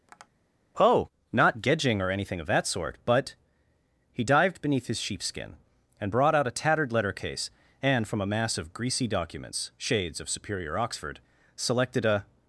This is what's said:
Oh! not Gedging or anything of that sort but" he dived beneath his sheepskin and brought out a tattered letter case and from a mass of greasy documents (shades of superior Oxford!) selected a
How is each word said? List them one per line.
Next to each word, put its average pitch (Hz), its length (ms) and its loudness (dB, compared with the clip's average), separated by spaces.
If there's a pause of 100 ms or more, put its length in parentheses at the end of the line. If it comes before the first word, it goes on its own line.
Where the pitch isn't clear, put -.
(760)
Oh! 180 320 6 (220)
not 127 300 4
Gedging 131 380 2
or 92 100 0
anything 95 300 -2
of 76 60 -8
that 139 220 0
sort 80 360 -6
but" 127 300 2 (800)
he 120 120 -4
dived 151 380 2
beneath 143 260 0
his 113 120 -4
sheepskin - 560 -8 (440)
and 101 120 -2
brought 143 240 4
out 143 120 2
a 117 100 -4
tattered 151 360 0
letter 101 200 2
case - 360 -8 (340)
and 131 240 2
from 110 140 -2
a 95 60 -2
mass 110 320 -2
of 82 140 -10
greasy 123 340 -4
documents 80 680 -6
(shades 90 420 -2
of 78 100 -10
superior 87 480 -6
Oxford!) 101 440 -6 (340)
selected 123 500 0
a 104 220 2 (220)